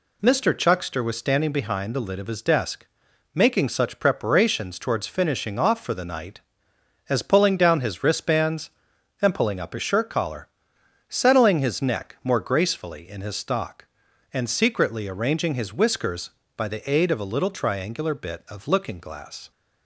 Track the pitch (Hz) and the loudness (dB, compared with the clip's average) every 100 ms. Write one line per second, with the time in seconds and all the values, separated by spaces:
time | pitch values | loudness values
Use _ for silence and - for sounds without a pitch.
0 | _ _ 220 262 180 - 175 180 - 131 | _ _ 2 4 2 2 2 2 0 -2
1 | 117 113 - 139 156 143 104 98 101 131 | -2 -2 0 2 2 -2 -2 -4 -2 -4
2 | 98 95 101 107 - 147 87 - _ _ | -4 -6 -6 -4 2 2 0 -10 _ _
3 | _ _ _ 151 240 233 131 - 123 - | _ _ _ 2 2 4 -2 0 -2 2
4 | 143 - 107 151 226 - 92 - - 113 | 0 2 2 4 4 0 -6 -6 -2 -2
5 | - - 175 127 113 104 170 226 - 92 | -2 -2 0 0 -4 0 0 0 -4 -6
6 | 87 82 85 - _ _ _ _ _ _ | -4 -8 -10 -16 _ _ _ _ _ _
7 | _ 135 - 202 202 185 170 165 123 87 | _ -4 4 4 4 4 4 4 0 0
8 | 143 160 - 156 160 160 - _ _ _ | 0 0 0 0 0 -4 -12 _ _ _
9 | _ _ 202 185 113 92 85 - - 202 | _ _ 0 2 0 0 -6 -6 -2 -2
10 | 226 - 87 76 - _ _ _ _ _ | 0 -2 -2 -6 -14 _ _ _ _ _
11 | _ - 254 269 226 165 131 - 131 107 | _ 2 6 8 6 4 0 0 0 0
12 | - - 123 120 - 131 180 - 87 76 | -4 -10 0 0 2 0 2 -2 -8 -12
13 | 87 101 101 - - 120 - - _ _ | -12 -8 -6 -8 -4 -4 -4 -12 _ _
14 | _ _ _ 131 120 - 233 226 135 113 | _ _ _ -6 -4 0 0 2 0 0
15 | 101 95 120 165 170 127 101 113 226 - | -6 -2 -2 0 -2 -2 -4 0 0 0
16 | 101 87 - _ _ - 107 104 - 147 | -4 -4 -10 _ _ -8 -6 -6 0 0
17 | 175 127 98 117 190 185 123 98 95 117 | 2 0 -2 -2 -2 -2 -2 -2 -4 -6
18 | 156 143 85 85 - 104 139 190 190 90 | -4 -4 -6 -8 -12 -12 -2 -2 -2 -10
19 | 80 76 - - - _ _ _ | -10 -12 -12 -16 -20 _ _ _